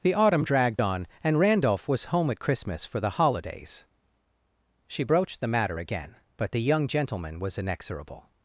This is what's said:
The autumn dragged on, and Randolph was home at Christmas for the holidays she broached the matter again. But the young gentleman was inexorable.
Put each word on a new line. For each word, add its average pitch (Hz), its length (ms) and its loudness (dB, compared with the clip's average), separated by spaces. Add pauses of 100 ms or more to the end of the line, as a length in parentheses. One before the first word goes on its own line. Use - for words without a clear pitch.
The 180 120 2
autumn 196 300 4
dragged 123 400 2
on, 92 280 0 (160)
and 156 160 2
Randolph 170 480 4
was 135 180 0
home 170 240 0
at - 100 -4
Christmas 104 460 -2
for - 140 -4
the 101 120 0
holidays 104 720 -2 (1040)
she - 160 -4
broached 165 380 0
the 117 60 -2
matter 104 320 0
again. 85 380 -8 (220)
But 104 140 -2
the 120 100 0
young 143 260 2
gentleman 92 520 -4
was 95 180 -4
inexorable. 80 720 -8 (160)